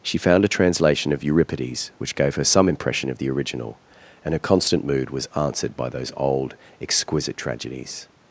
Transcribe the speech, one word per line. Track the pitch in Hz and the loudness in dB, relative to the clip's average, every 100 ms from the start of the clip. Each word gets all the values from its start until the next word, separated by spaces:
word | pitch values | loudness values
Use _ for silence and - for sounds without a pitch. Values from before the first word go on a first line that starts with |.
She | - 87 | -4 0
found | 92 90 | 4 6
a | 101 | 4
translation | - 90 85 80 71 76 | 4 2 4 4 4 0
of | 71 | 0
Euripides | 71 80 78 67 64 62 - _ | 2 2 2 -2 -6 -8 -10 _
which | - | -10
gave | - 69 | 0 0
her | 71 | 2
some | 69 95 92 | 2 4 4
impression | 73 65 64 67 | 2 -2 -4 -6
of | 64 | -4
the | 65 | -4
original, | 67 67 64 57 - _ - - - | -2 -4 -6 -10 -12 _ -20 -20 -10
and | 78 | -4
her | 80 | -4
constant | - 95 - 87 | 4 2 4 0
mood | 67 67 65 | 2 -2 -2
was | 67 - | -6 -6
answered | - 71 - 58 | -2 -2 -2 -6
by | 57 62 | -4 -6
those | 64 64 - | -6 -8 -2
old, | 67 67 67 - - _ | 0 0 -2 -10 -20 _
exquisite | 71 - - 78 67 - | -4 -4 0 -4 -4 -8
tragedies. | 65 60 62 65 62 - - _ _ | -8 -8 -8 -12 -12 -16 -18 _ _